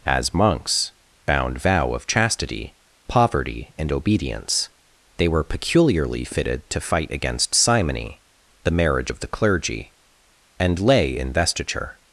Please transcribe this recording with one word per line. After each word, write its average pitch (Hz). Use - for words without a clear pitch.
As 65
monks, -
bound 65
vow 76
of 62
chastity, 110
poverty 65
and 76
obedience, 69
they 85
were 80
peculiarly 78
fitted -
to -
fight 82
against 64
simony, 71
the 82
marriage 78
of -
the -
clergy, -
and 90
lay 95
investiture. -